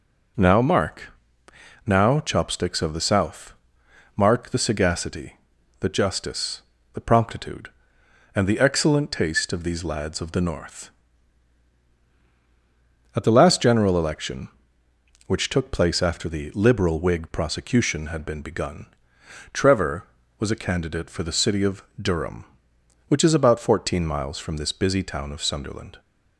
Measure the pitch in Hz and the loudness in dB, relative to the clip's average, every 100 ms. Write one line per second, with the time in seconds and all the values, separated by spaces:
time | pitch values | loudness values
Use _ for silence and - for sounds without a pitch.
0 | _ _ _ - 90 101 131 165 78 - | _ _ _ 2 4 6 4 2 0 -6
1 | - _ _ _ _ - - - - 95 | -20 _ _ _ _ -20 -20 -12 0 2
2 | 104 151 - 95 82 - 87 - 82 80 | 4 2 0 -2 -2 -4 -4 -2 -4 -4
3 | - 101 80 - - - _ _ _ - | 0 0 0 -8 -20 -20 _ _ _ -20
4 | _ - 104 120 - 123 - 101 92 85 | _ 2 4 4 0 -4 -2 2 2 0
5 | 80 82 67 _ _ _ _ _ 92 - | -6 -10 -16 _ _ _ _ _ -4 0
6 | 101 - - - - - _ _ _ - | -2 -2 -8 -8 -8 -10 _ _ _ -14
7 | - 117 107 - - - - _ _ _ | 2 2 2 -8 -12 -14 -16 _ _ _
8 | _ _ _ - 95 107 135 - 160 147 | _ _ _ -2 0 2 2 2 2 2
9 | 147 - 82 80 - 90 85 85 85 76 | -2 -2 -2 -2 -4 -6 -6 -6 -6 -6
10 | 78 78 80 95 87 73 - - - _ | -8 -8 -6 -2 -2 -4 -12 -18 -20 _
11 | _ _ _ _ _ _ _ _ _ _ | _ _ _ _ _ _ _ _ _ _
12 | _ _ _ _ _ _ _ _ _ _ | _ _ _ _ _ _ _ _ _ _
13 | _ - 113 113 175 - 127 117 101 87 | _ -2 4 8 6 6 4 4 4 2
14 | 78 76 - 65 - _ _ _ _ _ | 0 -4 -10 -10 -14 _ _ _ _ _
15 | _ _ - 92 - 110 - - 87 - | _ _ -4 -2 0 -2 -2 0 0 2
16 | 87 - 87 80 71 104 110 107 90 80 | -2 -2 -8 -8 -8 2 4 4 2 2
17 | 90 85 82 - 80 - - 127 - 78 | 0 0 -4 -6 -6 -6 0 0 0 -4
18 | 78 82 76 78 73 80 73 80 - _ | -8 -8 -8 -10 -8 -8 -8 -10 -20 _
19 | _ _ - - - - 139 123 76 82 | _ _ -20 -20 -12 2 4 4 2 -4
20 | - _ _ _ 104 113 - 90 80 82 | -12 _ _ _ -4 -2 -2 -2 -2 -6
21 | 82 - 85 - 113 101 98 95 _ - | -8 -8 -6 -2 0 2 0 -2 _ -8
22 | 101 85 58 55 - _ _ _ _ _ | -4 -2 -4 -10 -18 _ _ _ _ _
23 | _ 147 170 156 131 117 - 101 - 90 | _ 2 4 6 4 4 2 0 0 -2
24 | 80 73 69 - - 76 76 - 95 95 | -2 -4 -6 -8 -8 -6 -6 -2 0 0
25 | 90 71 71 71 - 73 69 71 - - | -4 -8 -8 -6 -6 -6 -10 -12 -16 -20
26 | _ _ _ | _ _ _